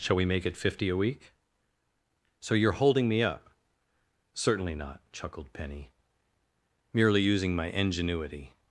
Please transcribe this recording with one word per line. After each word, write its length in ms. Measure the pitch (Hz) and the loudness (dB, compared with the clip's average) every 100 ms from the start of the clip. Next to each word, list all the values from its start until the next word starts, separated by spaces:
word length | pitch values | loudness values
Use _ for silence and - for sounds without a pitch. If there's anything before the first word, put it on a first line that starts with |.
Shall 140 | - | 0
we 100 | 92 | 2
make 220 | 92 92 90 | 2 0 -2
it 100 | - | -2
fifty 320 | 98 - 98 | -4 -2 -2
a 80 | 90 | 0
week?" 340 | 107 143 - _ _ _ _ _ _ _ _ _ _ _ | -2 -4 -18 _ _ _ _ _ _ _ _ _ _ _
"So 160 | - | -2
you're 220 | 110 107 90 | 2 2 4
holding 300 | 139 131 120 | 4 4 2
me 140 | 110 | 2
up?" 300 | 110 76 - _ _ _ _ _ _ _ _ | 0 -2 -14 _ _ _ _ _ _ _ _
"Certainly 400 | - - 104 90 | -2 0 0 -2
not," 260 | 76 71 69 _ | -6 -10 -14 _
chuckled 420 | - - - 71 | -12 -12 -12 -14
Penny. 380 | - 73 71 69 _ _ _ _ _ _ _ _ _ _ | -12 -10 -12 -16 _ _ _ _ _ _ _ _ _ _
"Merely 300 | 113 110 101 | 2 4 4
using 340 | 98 101 92 | 4 2 0
my 120 | 87 82 | 0 -2
ingenuity. 880 | 98 98 90 87 85 76 73 67 _ _ | 0 0 0 -2 -2 -6 -10 -14 _ _